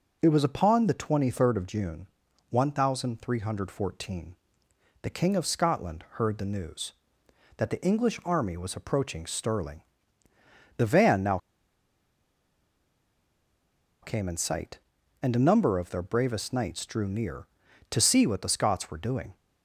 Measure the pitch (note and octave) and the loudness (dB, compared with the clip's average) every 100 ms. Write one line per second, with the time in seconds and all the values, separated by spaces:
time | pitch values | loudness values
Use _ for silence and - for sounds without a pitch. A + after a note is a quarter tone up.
0 | _ _ D#3+ D3+ C#3 - G3 A#3 A3 - | _ _ 4 6 2 2 4 4 2 0
1 | - D3+ C3 - B2 A2 F#2 G#2+ F#2 D#2 | 0 2 2 4 2 2 -2 -4 -4 -6
2 | F#2+ _ _ _ _ A#2 C#3+ C#3+ C3+ C3 | -14 _ _ _ _ 0 2 2 0 0
3 | C3 A2+ - A#2+ G#2+ G#2 F#2+ - F#2+ - | -4 -6 -4 -2 -2 -4 -4 -4 -6 -6
4 | - F2+ D#2 F2 _ _ _ _ _ _ | -8 -8 -10 -18 _ _ _ _ _ _
5 | - - F3 G3+ - - E3+ - F2+ D#2+ | -10 -2 0 0 -2 -2 0 0 -6 -10
6 | - - A2 G#2+ G2 G2+ D#2+ - - _ | -14 -2 -2 -2 -4 -4 -8 -10 -12 _
7 | _ _ _ _ _ - - - F3+ G#3+ | _ _ _ _ _ -4 -2 0 0 2
8 | A#3+ - F3 E3+ G#2 E2+ F2+ - - C#3+ | 0 -2 -2 0 0 -4 -8 -10 -2 -2
9 | C#3 D#2+ D#2+ - A2+ A2 D2 D2+ _ _ | -2 -8 -8 -6 -4 -4 -4 -12 _ _
10 | _ _ _ _ _ - _ - A2+ D3+ | _ _ _ _ _ -20 _ -2 4 6
11 | A3 G2+ G2 F#2 _ _ _ _ _ _ | 6 4 2 -2 _ _ _ _ _ _
12 | _ _ _ _ _ _ _ _ _ _ | _ _ _ _ _ _ _ _ _ _
13 | _ _ _ _ _ _ _ _ _ _ | _ _ _ _ _ _ _ _ _ _
14 | - A2+ F#2+ E2 - D#2+ E2 - _ _ | -6 -4 -4 -6 -4 -4 -6 -16 _ _
15 | _ _ C3+ A#2+ C#3 A3+ D#3 F2+ F2 F2+ | _ _ 0 4 4 4 4 0 -2 -6
16 | F2+ A#2 C3 G#2+ - B2+ G2 E2 - A#2 | -2 0 0 -4 -4 -4 -4 -6 -8 -4
17 | G2+ G2+ G#2 C2 - _ _ - _ - | -4 -4 -4 -8 -16 _ _ -20 _ 0
18 | - C4 G3+ F#2+ - - A2 F#2 - D#2+ | 4 4 4 0 -4 0 2 0 -4 -8
19 | F2 B2+ - - _ _ | -4 -4 -8 -16 _ _